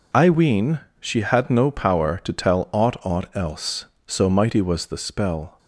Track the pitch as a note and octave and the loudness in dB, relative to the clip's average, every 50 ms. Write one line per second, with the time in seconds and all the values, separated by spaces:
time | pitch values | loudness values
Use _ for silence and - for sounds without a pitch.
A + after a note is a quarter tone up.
0 | _ _ - B2 D#3 F3+ E3 D#3+ E3 D3+ A2+ G2 G#2+ C#3+ E3 - - _ _ _ | _ _ 2 4 4 6 6 4 2 2 2 0 0 -2 -2 -4 -6 _ _ _
1 | - - - A#2+ G2+ - - A#2+ - - B2+ A#2 B2+ D3 C#3 - - F#2+ F#2 E2 | -12 -4 -4 -2 0 2 0 0 0 2 2 2 2 0 -2 0 0 0 2 2
2 | D#2 D2+ E2 F#2+ _ - F2+ - - G2 F2+ F#2 E2+ - - G#2 A2 B2 B2 - | 0 0 -2 -4 _ -6 -6 -2 0 0 2 2 -2 -2 0 0 0 0 -2 -4
3 | - F#2+ F2 F2+ F#2 - - G2 F2+ D#2 D#2 - - - - - - _ _ _ | -6 -4 -4 -4 -4 -6 -6 -6 -6 -6 -6 -8 -10 -8 -8 -10 -12 _ _ _
4 | _ - - - G2+ F#2 F#2 G2 G#2 A#2 - A2+ F#2 F2+ F2 D#2+ - - D#2 - | _ -10 -2 0 2 2 4 2 2 2 2 0 0 0 -2 -2 -4 -8 -10 -10
5 | - - - - G#2 F#2 E2+ D#2 D2+ D#2 _ _ _ | -10 -10 -6 -4 -4 -2 -4 -6 -8 -12 _ _ _